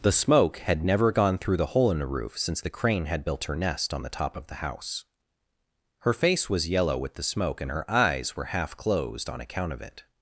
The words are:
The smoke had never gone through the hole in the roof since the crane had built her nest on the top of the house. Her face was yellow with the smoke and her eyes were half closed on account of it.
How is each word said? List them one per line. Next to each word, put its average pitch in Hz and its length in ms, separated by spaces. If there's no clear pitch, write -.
The 101 100
smoke 123 460
had 80 260
never 101 280
gone 98 260
through 95 200
the 80 100
hole 127 240
in 80 80
the 71 80
roof 65 300
since - 220
the 82 120
crane 104 340
had 76 200
built 73 220
her 76 100
nest 85 380
on 69 120
the 64 60
top - 260
of 71 100
the - 100
house. - 500
Her 120 140
face 175 340
was 87 220
yellow 87 260
with 67 200
the 76 80
smoke 85 360
and 67 120
her 78 180
eyes 87 460
were 69 100
half 85 300
closed 76 520
on 60 120
account 85 320
of - 100
it. - 220